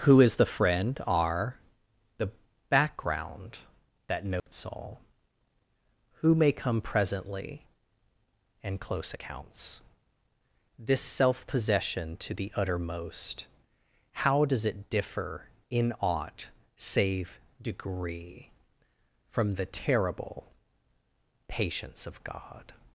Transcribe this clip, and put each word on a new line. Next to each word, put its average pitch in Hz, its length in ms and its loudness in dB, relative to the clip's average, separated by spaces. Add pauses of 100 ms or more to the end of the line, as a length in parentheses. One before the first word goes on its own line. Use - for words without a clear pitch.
Who 139 140 10
is 123 180 8
the 117 100 6
friend 98 580 0
are' 85 540 0 (580)
the 104 140 -2 (400)
background 85 880 -2 (480)
that 90 180 -4
notes 92 400 -6
all? - 360 -12 (1200)
Who 160 120 6
may 160 180 6
come 117 300 -2
presently 98 880 -4 (960)
and 95 160 -6
close - 340 -4
accounts? - 680 -10 (1000)
This 123 220 2
self - 460 4
possession 98 680 0
to - 180 -6
the 98 220 -4
uttermost, 85 920 -2 (640)
How 139 340 2
does 120 220 0
it 101 240 -6
differ 90 580 -4 (220)
in 120 300 2
aught, 82 500 -2 (260)
save 95 640 2 (240)
degree, 90 880 -8 (800)
From 104 220 0
the 92 140 -2
terrible - 840 -2 (960)
patience - 580 -4
of - 200 -12
God? - 480 -14 (260)